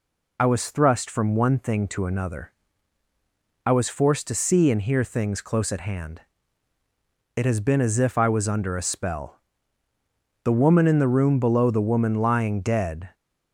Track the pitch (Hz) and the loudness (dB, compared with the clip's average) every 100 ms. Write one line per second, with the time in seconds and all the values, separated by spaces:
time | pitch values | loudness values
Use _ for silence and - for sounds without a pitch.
0 | _ _ _ - 123 120 - - 147 120 | _ _ _ -2 0 0 -2 2 2 2
1 | - - 107 107 120 131 - 104 101 - | -2 -2 0 2 2 2 0 -2 -2 -4
2 | 90 95 92 78 - _ _ _ _ _ | -4 -4 -6 -8 -14 _ _ _ _ _
3 | _ _ _ _ _ _ 120 127 117 - | _ _ _ _ _ _ 0 0 0 0
4 | 143 147 - 120 - 185 156 107 101 135 | 0 0 -4 -6 0 2 4 2 0 -2
5 | 117 123 104 101 - 113 104 95 95 95 | -2 -4 -4 -6 -4 -4 -2 -6 -8 -8
6 | 80 82 _ _ _ _ _ _ _ _ | -10 -14 _ _ _ _ _ _ _ _
7 | _ _ _ - 127 110 107 139 120 110 | _ _ _ -4 0 0 0 2 2 2
8 | 127 - 117 110 104 107 92 90 - - | 0 2 0 0 -2 -2 -4 -4 -6 -6
9 | 95 78 69 _ _ _ _ _ _ _ | -6 -8 -12 _ _ _ _ _ _ _
10 | _ _ _ _ 120 117 143 170 160 156 | _ _ _ _ -2 2 4 4 4 2
11 | 131 131 139 135 120 117 123 110 107 117 | 2 2 2 2 2 2 2 0 0 0
12 | 113 110 113 117 113 104 92 113 90 80 | 0 0 0 0 -2 -2 -2 -2 -2 -8
13 | 92 _ _ _ _ | -14 _ _ _ _